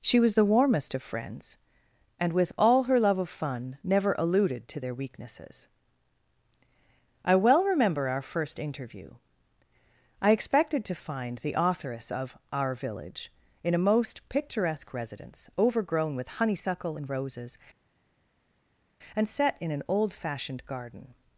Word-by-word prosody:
She 245 Hz, -, +6 dB
was 235 Hz, -2 st, +5 dB
the 215 Hz, 0 st, +6 dB
warmest 215 Hz, -, +4 dB
of 130 Hz, -, -5 dB
friends, 115 Hz, 0 st, -7 dB, 0.6 s
and 175 Hz, -1 st, 0 dB
with 180 Hz, -1 st, +2 dB
all 245 Hz, +5 st, +6 dB
her 255 Hz, 0 st, +4 dB
love 200 Hz, -4 st, +4 dB
of 180 Hz, -2 st, -3 dB
fun 130 Hz, -3 st, -6 dB
never 195 Hz, +1 st, +2 dB
alluded 170 Hz, -, +1 dB
to -, -, -5 dB
their 125 Hz, -2 st, -6 dB
weaknesses... 130 Hz, -2 st, -7 dB, 1.6 s
I 185 Hz, -, +5 dB
well 250 Hz, -, +6 dB
remember 210 Hz, -, +2 dB
our 135 Hz, +1 st, -2 dB
first 155 Hz, +1 st, -4 dB
interview. 135 Hz, -, -9 dB, 1.1 s
I 205 Hz, -, +7 dB
expected 280 Hz, +5 st, +3 dB
to 185 Hz, -, -3 dB
find 130 Hz, -6 st, -7 dB
the 150 Hz, +3 st, -5 dB
authoress 140 Hz, -10 st, -1 dB
of 130 Hz, -1 st, -5 dB, 0.2 s
Our 135 Hz, -2 st, -1 dB
Village 125 Hz, -, -8 dB, 0.3 s
in 175 Hz, 0 st, +2 dB
a 180 Hz, +3 st, +1 dB
most 220 Hz, +2 st, +2 dB
picturesque 210 Hz, -, -2 dB
residence, 115 Hz, -5 st, -8 dB
overgrown 185 Hz, -, +1 dB
with 125 Hz, 0 st, -6 dB
honeysuckle 185 Hz, -6 st, -1 dB
and 145 Hz, -3 st, -9 dB
roses, 130 Hz, -3 st, -5 dB, 1.6 s
and 215 Hz, 0 st, +2 dB
set 285 Hz, +5 st, +4 dB
in 165 Hz, -2 st, -4 dB
an 145 Hz, -1 st, -4 dB
old 205 Hz, +2 st, +1 dB
fashioned 135 Hz, -5 st, -6 dB
garden. 125 Hz, -1 st, -11 dB
165 Hz, 140 wpm, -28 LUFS, 130-215 Hz, 1.6 s, I